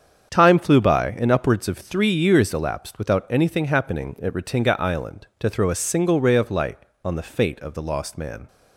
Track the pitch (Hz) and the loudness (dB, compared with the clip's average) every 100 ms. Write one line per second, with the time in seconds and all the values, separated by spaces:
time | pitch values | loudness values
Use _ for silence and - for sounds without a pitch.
0 | _ _ _ - 170 175 - 139 101 71 | _ _ _ 4 6 6 4 4 6 2
1 | 64 - 120 123 - 110 - 90 - 185 | 0 -2 0 2 2 0 -2 -8 -6 -2
2 | 214 170 175 175 101 78 78 53 - - | 0 2 4 4 4 -2 -4 -6 -12 -8
3 | 107 95 - 123 165 170 147 143 - 80 | 0 0 0 0 0 -2 -2 -2 -2 -6
4 | 67 - 92 90 - 123 117 - 92 82 | -6 -6 -6 -6 -4 -2 0 0 -2 -4
5 | 57 50 - _ 110 - 95 85 - 165 | -6 -14 -20 _ -4 0 -2 0 -2 -2
6 | 175 160 127 120 117 92 69 - _ _ | 0 2 2 2 0 -4 -4 -8 _ _
7 | 92 82 - - 98 - 73 78 80 78 | -6 -6 -6 -2 -2 -2 -12 -10 -6 -6
8 | - - 76 55 62 _ _ | -6 -10 -10 -12 -18 _ _